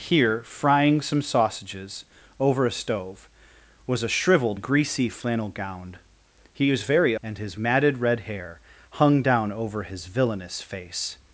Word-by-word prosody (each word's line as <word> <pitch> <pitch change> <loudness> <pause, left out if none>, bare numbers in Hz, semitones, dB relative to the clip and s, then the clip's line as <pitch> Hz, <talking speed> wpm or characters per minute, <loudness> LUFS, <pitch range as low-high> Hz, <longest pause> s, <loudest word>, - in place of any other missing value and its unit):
Here, 120 -10 +3
frying 145 +4 +3
some 145 +1 0
sausages 100 -7 -2 0.3
over 135 -1 +3
a 120 - 0
stove, 95 -2 -6 0.6
was 125 -2 -2
a 115 - -2
shriveled 120 - +3
a - - -11
greasy 135 0 +1
flannel 115 -4 -4
gown. 90 -2 -10 0.6
He 140 0 +2
was 130 - 0
very 140 -3 +3
and 110 -2 -9
his 105 -2 -9
matted 130 +5 +3
red 120 -2 0
hair 90 -5 -11 0.3
hung 145 -3 +4
down 115 -5 +2
over 110 -1 -6
his 95 -3 -11
villainous 95 -4 -2
face. 90 -2 -7
115 Hz, 150 wpm, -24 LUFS, 100-135 Hz, 0.6 s, hung